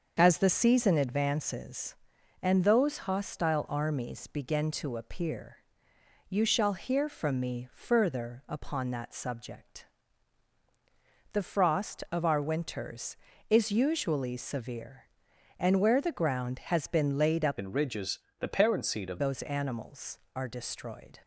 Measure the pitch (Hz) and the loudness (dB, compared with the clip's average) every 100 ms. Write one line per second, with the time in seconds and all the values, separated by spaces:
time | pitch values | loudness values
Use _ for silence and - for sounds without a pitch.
0 | _ - 180 175 190 - 233 247 214 160 | _ 6 6 6 2 4 4 6 4 4
1 | 139 135 143 147 - 127 131 131 - - | 2 0 0 -2 -4 -8 -10 -12 -12 -14
2 | - _ _ _ 180 190 185 226 294 - | -20 _ _ _ 2 4 6 6 4 0
3 | - 190 202 - 165 156 - 147 156 147 | -4 -4 -4 -2 2 2 0 -2 0 -2
4 | 123 131 - 151 131 151 156 - 147 117 | -4 -8 -8 -8 -2 0 0 -2 -4 -6
5 | - - 170 113 113 - _ _ _ _ | -6 -4 -2 -4 -10 -20 _ _ _ _
6 | _ _ _ 190 220 - 208 185 - 262 | _ _ _ 0 2 2 2 0 0 0
7 | 294 - 151 131 127 123 123 - - 240 | 0 -2 -2 0 -2 -4 -8 -18 0 2
8 | 196 127 117 120 - 156 - 143 127 123 | 2 0 -6 -10 -10 -8 -4 -2 -2 -4
9 | 120 - 127 117 - 117 _ - - _ | -6 -8 -6 -6 -10 -16 _ -20 -20 _
10 | _ _ _ _ _ _ _ _ _ _ | _ _ _ _ _ _ _ _ _ _
11 | _ _ _ 208 180 - 175 160 208 - | _ _ _ -4 -2 2 4 2 -2 -10
12 | - 175 170 151 143 160 165 - 117 120 | -6 0 2 2 0 -2 -4 -8 -8 -10
13 | - - - - - 226 208 208 277 320 | -12 -14 -20 -20 2 2 4 2 2 0
14 | - 147 127 123 - 139 117 117 117 131 | 0 -2 -2 -6 -6 -6 -4 -8 -10 -18
15 | _ _ _ _ _ - 185 190 214 254 | _ _ _ _ _ -2 2 4 4 2
16 | 254 - 160 127 123 127 - 170 - 165 | 0 0 0 0 -2 -6 -2 -2 2 2
17 | 143 139 156 160 147 - 95 117 143 107 | 2 2 2 2 0 -2 -4 -2 -2 -2
18 | 95 - _ _ - - 220 202 - 110 | -4 -6 _ _ -4 2 2 2 -2 -4
19 | 92 90 139 135 - 143 139 117 - 139 | -6 -2 -2 -2 -4 -4 -2 -4 -8 -14
20 | - - _ 131 131 123 - - 120 104 | -14 -16 _ -8 -6 -8 -10 -10 -10 -12
21 | - - | -16 -20